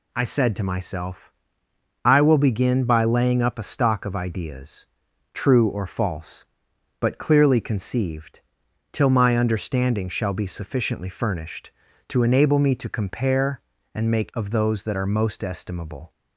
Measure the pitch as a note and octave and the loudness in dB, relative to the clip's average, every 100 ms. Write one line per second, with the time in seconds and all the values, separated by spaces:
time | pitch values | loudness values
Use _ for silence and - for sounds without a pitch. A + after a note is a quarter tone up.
0 | _ A#2 B2 - B2 G#2 G2 F#2 - F#2 | _ -6 -2 0 0 0 -2 -4 -6 -6
1 | F2+ F#2 - _ _ _ _ _ _ _ | -6 -10 -18 _ _ _ _ _ _ _
2 | A#2+ C#3 D3+ D#3 C#3+ A2 B2+ B2+ B2 A#2 | 2 4 6 6 4 2 2 2 2 2
3 | A2+ A#2+ B2 B2 B2 A2+ G#2 - A#2+ G#2+ | 2 2 2 2 0 -2 -10 -2 0 0
4 | G#2 F#2 F2+ F2 D#2+ C2+ C2+ - _ _ | -4 -6 -4 -6 -6 -8 -14 -20 _ _
5 | _ _ _ - C#3+ B2 A2 G2+ F#2+ - | _ _ _ -2 4 6 4 0 -6 -2
6 | G2 D#2 - - - _ _ _ _ _ | -2 -4 -12 -18 -20 _ _ _ _ _
7 | A2+ - - D3+ D3 B2+ - G#2 - B2 | -4 -4 2 6 6 4 0 -4 -2 -2
8 | F#2 D#2 - - _ _ _ _ _ - | -2 -6 -12 -20 _ _ _ _ _ 0
9 | C#3 B2+ B2 A#2+ A#2+ A2+ - B2+ B2+ G#2+ | 2 4 4 2 2 0 -2 -2 0 -2
10 | F#2 - G#2 G2 G2 - - C3 - A2+ | -4 -4 -4 -2 -4 -6 -6 -4 -4 -6
11 | F#2 - A2+ F2 D#2 - - _ _ _ | -8 -4 -4 -4 -6 -12 -16 _ _ _
12 | _ B2+ A#2+ C3 D3 C#3+ C#3+ C3 A2 - | _ 0 2 4 4 2 2 0 -4 -4
13 | G2+ - C3 C3 C3+ C#3 _ _ _ A2 | -6 -2 -2 0 -2 -6 _ _ _ -4
14 | A2+ A2+ G#2+ - G2+ A2+ A2 A2 - F#2+ | 0 0 -2 -6 -2 0 0 -2 -4 -4
15 | G2 G#2 A2 - F#2+ F2+ - F2 D#2+ C#2+ | 0 0 -2 -4 -6 -6 -8 -8 -8 -12
16 | E2 _ _ | -14 _ _